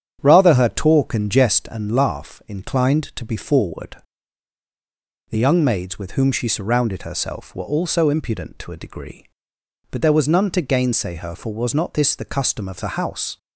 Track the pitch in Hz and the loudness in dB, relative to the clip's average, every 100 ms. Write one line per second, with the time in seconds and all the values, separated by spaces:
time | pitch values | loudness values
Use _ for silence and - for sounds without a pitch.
0 | _ _ 143 170 180 131 120 - 156 160 | _ _ 6 8 8 6 4 2 4 4
1 | 127 110 104 120 123 - - 113 104 120 | 2 -2 2 4 4 2 0 -8 -2 0
2 | 135 71 - - - 98 - 131 127 147 | 0 -2 -12 -18 -12 -10 -4 0 2 2
3 | 151 - 110 113 - 139 92 - - - | -2 -10 -6 -6 2 2 2 -4 -12 -16
4 | _ _ _ _ _ _ _ _ _ _ | _ _ _ _ _ _ _ _ _ _
5 | _ _ _ - 127 175 143 98 90 - | _ _ _ 0 2 2 2 -2 -6 -8
6 | 98 - 135 127 117 - 101 120 117 95 | -6 0 0 0 -2 -2 0 0 0 -4
7 | 85 82 - - - - 90 151 175 - | -6 -6 -6 -8 -12 -10 -4 -2 0 2
8 | 156 151 - 107 82 - - 82 - 76 | 2 0 -2 -6 -8 -12 -14 -12 -12 -12
9 | 71 - _ _ _ _ _ _ _ 120 | -14 -16 _ _ _ _ _ _ _ 0
10 | 156 151 143 170 202 185 139 127 127 117 | 2 4 4 2 2 -2 0 0 2 0
11 | 101 82 85 85 113 107 120 143 180 - | -2 -6 -8 -8 -8 -4 -2 -2 -2 0
12 | 147 - 120 - - - 98 90 98 - | 0 -2 -4 -2 -2 -2 -8 -6 -6 -4
13 | 180 - - - _ | -6 -4 -8 -8 _